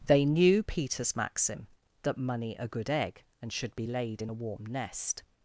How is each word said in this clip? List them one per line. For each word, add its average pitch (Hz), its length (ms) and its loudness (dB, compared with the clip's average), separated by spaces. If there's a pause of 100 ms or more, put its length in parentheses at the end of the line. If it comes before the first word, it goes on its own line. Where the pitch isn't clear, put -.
They 143 200 6
knew 180 380 6
Peter's - 520 -4
maxim, - 520 -2 (360)
that 143 140 0
money 120 400 -2
a 120 100 -6
good 113 220 -4
egg, 131 340 -2 (180)
and 117 100 -8
should - 240 -6
be 113 120 -4
laid 117 360 -4
in 110 100 -6
a 113 60 -6
warm 110 320 -6
nest. - 580 -6 (200)